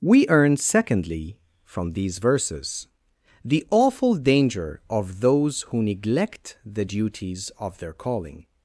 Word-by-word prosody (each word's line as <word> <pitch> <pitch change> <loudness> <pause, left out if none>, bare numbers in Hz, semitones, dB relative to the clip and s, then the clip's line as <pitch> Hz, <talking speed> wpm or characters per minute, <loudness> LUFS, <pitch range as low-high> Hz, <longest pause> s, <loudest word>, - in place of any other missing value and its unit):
We 245 - +7
earn, 145 -2 +6
secondly, 95 - 0 0.2
from 90 -1 -7
these 95 0 -5
verses, 115 - -1 0.6
the 150 +2 0
awful 250 +2 +4
danger 135 - +1
of 100 -3 -4
those 140 +2 +2
who 115 - -2
neglect 110 - -3
the 105 -2 -5
duties 100 -1 -5
of 95 -2 -9
their 85 -3 -11
calling. 100 - -7
110 Hz, 125 wpm, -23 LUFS, 95-145 Hz, 0.6 s, We